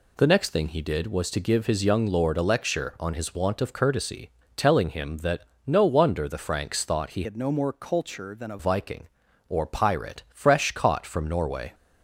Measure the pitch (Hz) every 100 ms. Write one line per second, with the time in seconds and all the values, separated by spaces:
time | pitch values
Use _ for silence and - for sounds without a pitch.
0 | _ - 143 196 - 80 78 78 78 76
1 | 107 92 85 104 92 113 110 104 98 107
2 | 107 87 82 78 87 120 - - 71 -
3 | 85 82 80 87 92 104 127 - 131 135
4 | - 95 - _ _ - 139 151 85 78
5 | 71 78 85 85 _ _ - 180 196 131
6 | 165 82 73 69 - 76 73 - - 78
7 | 76 - 90 107 135 147 139 - - 175
8 | - - 95 107 113 101 92 98 - -
9 | - _ _ _ _ 87 76 - 107 82
10 | 53 - _ - 143 143 - - 113 78
11 | - 85 78 85 76 67 62 _ _ _